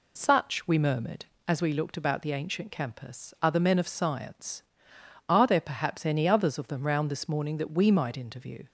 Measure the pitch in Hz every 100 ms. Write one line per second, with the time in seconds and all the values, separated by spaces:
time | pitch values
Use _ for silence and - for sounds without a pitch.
0 | _ - - 277 - - - 160 147 127
1 | 113 78 - _ - 165 165 151 160 -
2 | 147 139 151 143 165 - 220 - 131 -
3 | 135 - - - 160 165 180 185 170 -
4 | 165 127 107 - - - _ _ _ -
5 | - - - 185 247 180 - 127 151 -
6 | 160 151 160 214 180 131 135 135 147 147
7 | 151 143 - 151 147 156 156 156 208 190
8 | 123 135 120 123 127 123 143